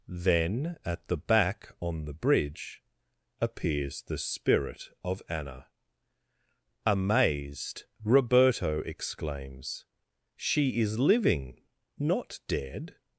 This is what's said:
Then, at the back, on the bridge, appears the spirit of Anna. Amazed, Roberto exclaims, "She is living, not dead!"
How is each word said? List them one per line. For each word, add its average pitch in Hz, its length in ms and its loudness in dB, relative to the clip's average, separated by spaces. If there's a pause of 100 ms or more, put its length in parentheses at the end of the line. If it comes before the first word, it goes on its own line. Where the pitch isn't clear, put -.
Then, 90 760 2
at - 240 -4
the 87 100 0
back, 101 640 0
on 82 260 -4
the 73 80 -6
bridge, 78 720 -2 (560)
appears 73 600 -2
the 76 160 -4
spirit - 720 0 (140)
of 92 260 -2
Anna. 69 380 -6 (1160)
Amazed, 95 1000 0 (180)
Roberto 120 800 4
exclaims, 69 1040 -8 (500)
"She 135 440 0
is 110 180 0
living, 123 640 2 (360)
not 165 500 -2
dead!" 80 480 -4 (240)